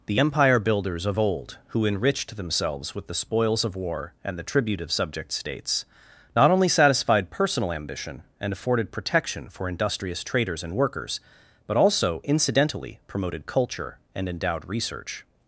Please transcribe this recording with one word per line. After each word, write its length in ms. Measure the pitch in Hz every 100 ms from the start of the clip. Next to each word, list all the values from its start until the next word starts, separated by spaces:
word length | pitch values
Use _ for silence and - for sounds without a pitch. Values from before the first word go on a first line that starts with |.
| -
The 140 | 107
empire 420 | 147 147 139 123
builders 440 | 104 104 95 85
of 140 | 95 98
old 400 | 107 82 62 - _
who 160 | 117
enriched 520 | 107 98 131 135 - 107
themselves 580 | 87 - 85 71 73
with 140 | 101 -
the 100 | -
spoils 460 | - 113 113 113
of 100 | 113
war 380 | 92 92 78 76 _
and 160 | - 87
the 60 |
tribute 360 | 85 143 110 95
of 120 | 80
subject 400 | - 87 78 73
States, 520 | - 76 67 - - - - - - _ 117
not 160 | 143
only 160 | 185 185
satisfied 640 | 165 147 127 - 107 92
personal 420 | - - - 92
ambition 500 | 82 73 69 - 65 - _
and 140 | 101
afforded 400 | 95 - 120 101
protection 560 | - - 165 - - 65
for 200 | - 92
industrious 540 | 87 104 - 95 85
traders 400 | - 127 107 82
and 120 | 85
workers, 440 | 98 135 - 57 - _ - _ _ -
but 100 | 107
also 440 | 190 - 95 80
incidentally 800 | - 151 - 127 151 90 64 - -
promoted 380 | 101 90 82 -
culture 520 | 131 123 - 67 - _
and 140 | - 92
endowed 360 | 87 90 82 82
research. 560 | 110 - 64 - - - _